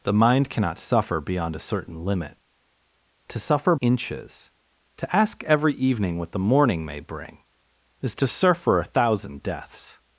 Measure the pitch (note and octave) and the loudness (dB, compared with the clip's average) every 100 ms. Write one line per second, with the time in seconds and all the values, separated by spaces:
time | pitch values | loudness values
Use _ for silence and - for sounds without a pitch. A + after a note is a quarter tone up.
0 | - G#2 A#2 C3 C3+ - F2+ D#2 - A#2 | 2 4 6 4 2 0 -2 -4 0 0
1 | - E2 D#2+ F#2 E2 D#2 - G2+ - E2 | 2 -4 -2 -4 -4 -6 -4 -6 -6 -8
2 | F2 F#2+ - - _ _ _ _ _ _ | -4 -2 -4 -12 _ _ _ _ _ _
3 | _ _ - - - D3 - D#3+ A#2+ B2 | _ _ -12 -10 -2 0 2 2 2 2
4 | - C#2 G#1 - - _ _ _ _ - | -2 -10 -12 -18 -20 _ _ _ _ -10
5 | - F#3 G#3+ - - D3+ D3+ C3+ C3 A#2 | 0 2 2 -2 0 2 2 2 0 2
6 | F#2+ E2+ F2 F#2+ G2 C3+ C#3 E2+ D#2 D2 | 0 -2 -4 -2 2 4 4 0 -4 -10
7 | D2+ D#2 C#2+ - _ _ _ _ _ _ | -10 -12 -12 -18 _ _ _ _ _ _
8 | B2+ - C#3 - F#3 E3 - F2+ D#2+ C3+ | -6 0 0 2 2 2 2 2 2 0
9 | A#2+ G#2 C#2+ C#2+ G2 D#2 - - - - | 2 0 -4 -8 -8 -8 -10 -14 -14 -16
10 | _ | _